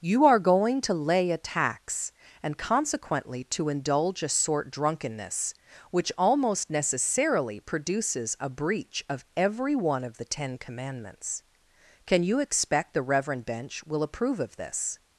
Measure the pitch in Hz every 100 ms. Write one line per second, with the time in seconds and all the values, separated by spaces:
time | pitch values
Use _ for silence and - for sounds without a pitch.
0 | 170 226 294 233 180 185 220 262 - 175
1 | 147 185 180 165 - 170 135 113 - -
2 | - _ - - 151 151 - 240 302 -
3 | - 143 - 127 127 - 151 147 139 143
4 | 175 190 151 - - 147 135 135 151 156
5 | 127 110 92 - - - _ - - 180
6 | 170 - 185 285 247 196 - 151 147 131
7 | - - 311 214 123 104 - 160 147 208
8 | 220 - 113 - 135 131 151 208 - -
9 | - 131 - - 190 220 269 285 170 135
10 | 123 113 117 - 139 123 - 120 135 131
11 | 101 - - - _ _ _ _ - _
12 | - 180 175 254 285 - - 147 - 156
13 | 131 139 139 131 117 117 127 - 151 151
14 | 151 - 254 226 117 - 80 - - -
15 | _